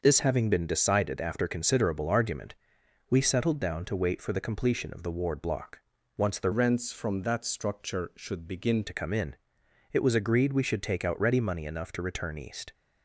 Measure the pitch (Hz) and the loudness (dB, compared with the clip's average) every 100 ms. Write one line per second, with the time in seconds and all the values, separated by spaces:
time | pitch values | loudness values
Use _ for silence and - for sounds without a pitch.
0 | 139 139 143 127 113 92 82 82 - 101 | 6 6 4 2 4 2 2 0 4 2
1 | 85 67 82 - 90 87 78 131 87 78 | 2 -2 -4 -2 -4 0 2 4 2 2
2 | 76 107 113 71 50 - _ _ _ _ | 2 2 2 -4 -8 -18 _ _ _ _
3 | _ 131 - 131 160 151 90 82 90 95 | _ 2 4 2 0 0 -2 -2 -4 0
4 | 90 - - 95 - 107 123 117 78 - | 0 0 -2 -4 -2 0 0 0 -4 -8
5 | 87 85 87 76 82 76 - - _ _ | -6 -2 -2 -2 -2 -4 -6 -18 _ _
6 | _ - 101 - 95 107 123 120 - - | _ -2 0 2 0 2 2 2 -2 -6
7 | 113 98 98 117 - - 104 101 - 92 | -2 -2 -2 -4 -4 -4 -4 -4 -6 -6
8 | 87 - - 92 82 92 120 113 104 - | -6 -10 -8 -6 -6 -4 0 0 0 -6
9 | 78 110 78 - _ _ _ _ _ - | -2 -2 -2 -8 _ _ _ _ _ 2
10 | 131 117 104 117 135 135 131 107 - 92 | 4 2 4 4 4 0 0 -2 -2 -2
11 | 90 - 110 127 110 82 76 80 82 - | -2 0 2 2 0 -2 -6 -6 -8 -6
12 | 90 - 82 76 65 - - _ _ _ | -6 -4 -6 -8 -10 -12 -14 _ _ _